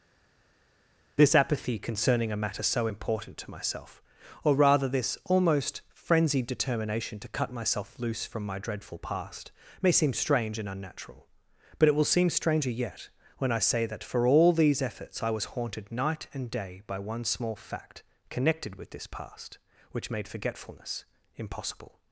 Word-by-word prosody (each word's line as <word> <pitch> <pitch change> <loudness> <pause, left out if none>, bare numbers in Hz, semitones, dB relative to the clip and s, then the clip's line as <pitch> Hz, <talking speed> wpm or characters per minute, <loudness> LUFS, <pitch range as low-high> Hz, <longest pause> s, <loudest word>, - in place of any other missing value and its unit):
"This 145 -1 +9
apathy 135 -5 +3
concerning 115 +2 +1
a 105 - -2
matter 105 -1 -4
so 115 -2 +2
important 110 0 -4
to - - -9
myself, - - -6 0.4
or 150 - +5
rather 140 -1 +6
this 130 -1 -1
almost 175 -6 +2
frenzied 155 -6 +2
determination 115 -4 -2
to - - -11
cut - - -2
myself 115 -4 -2
loose 115 -2 -3
from 105 -2 -6
my 95 -1 -5
dreadful 105 -4 -7
past, - - -7 0.3
may 185 - +6
seem 150 -6 +5
strange 115 -6 +1
and 105 - -5
unnatural; 95 -2 -11 0.5
but 155 - +8
it 150 - +5
will 150 - +4
seem 180 +3 +4
stranger 155 -5 +2
yet 120 -5 -5 0.3
when 130 - 0
I 115 - +2
say 115 +2 +3
that - - -8
for 120 0 +1
all 160 +6 +8
these 155 -4 +4
efforts 125 -3 -5
I 115 - +1
was 110 +2 -4
haunted 110 -4 -5
night 150 +7 -2
and 130 -4 -6
day 95 0 -6
by 95 0 -5
one 110 +4 -5
small 115 -1 -1
fact - - -11 0.3
connected 130 -6 0
with - - -14
this - - -10
past, - - -12 0.3
which - - -6
made - - -4
forgetfulness - - -7 0.3
impossible. - - -8
120 Hz, 165 wpm, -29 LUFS, 110-145 Hz, 0.5 s, This